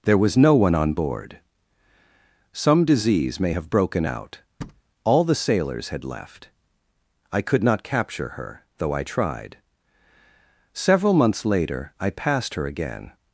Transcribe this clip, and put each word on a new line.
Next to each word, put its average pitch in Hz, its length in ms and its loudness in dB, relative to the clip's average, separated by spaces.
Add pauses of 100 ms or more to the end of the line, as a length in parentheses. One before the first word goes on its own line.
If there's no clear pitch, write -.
There 107 140 4
was 101 200 2
no 151 180 8
one 98 180 4
on 78 200 2
board. 67 460 -6 (1120)
Some 156 340 2
disease 101 540 2
may 90 140 0
have 82 180 -6
broken 92 360 0
out, 62 380 -8 (600)
all 135 200 4
the 165 120 2
sailors 69 540 -2
had 67 140 -8
left. 60 460 -14 (800)
I 101 120 -2
could 113 200 0
not 113 200 0
capture 107 460 -6
her, - 360 -14 (140)
though 76 140 -2
I 71 100 -4
tried. 67 540 -6 (1160)
Several 190 400 2
months 123 320 2
later 76 540 -2
I 95 100 -4
passed 135 460 -4
her 76 100 -4
again. 71 460 -8 (220)